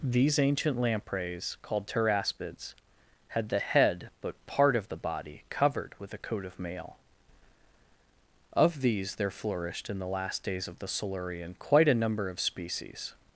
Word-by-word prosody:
These 135 +3 +4
ancient 140 -1 +3
lampreys, 95 -6 -2
called 105 -2 -3
Pteraspids, 110 -3 0 0.6
had 110 -2 -2
the 100 - +2
head - - +4
but - - -4
part 140 -2 +5
of 110 -4 -1
the - - -5
body 75 0 -6
covered - - +1
with 100 +1 -11
a - - -6
coat 105 -1 -4
of 90 -1 -11
mail. 90 0 -7 1.6
Of 165 -5 +5
these 105 -6 +1
there 100 -2 0
flourished 90 -4 -5
in 100 - -4
the 95 - -5
last 95 0 -3
days 95 -1 -3
of 85 - -12
the 95 - -7
Silurian 90 -3 -4
quite 150 +2 +7
a 150 - +8
number 110 -4 0
of 90 - -9
species. 90 -1 -3
100 Hz, 155 wpm, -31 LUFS, 90-120 Hz, 1.6 s, a